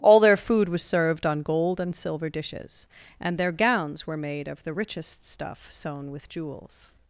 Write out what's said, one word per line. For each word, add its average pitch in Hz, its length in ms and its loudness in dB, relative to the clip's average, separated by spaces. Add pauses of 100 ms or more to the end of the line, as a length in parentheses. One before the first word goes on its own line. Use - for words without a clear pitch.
All 214 180 10
their 214 180 8
food 214 300 2
was 170 140 -2
served 165 460 0
on 151 160 0
gold 165 400 0
and 180 120 -4
silver 160 360 -6
dishes, - 580 -10 (320)
and 175 180 -4
their 180 140 0
gowns 165 560 0
were 160 80 -6
made 147 320 -6
of 143 160 -12
the 160 100 -8
richest 175 540 -8
stuff - 440 -12
sewn 143 420 -10
with 143 160 -14
jewels. - 640 -12 (200)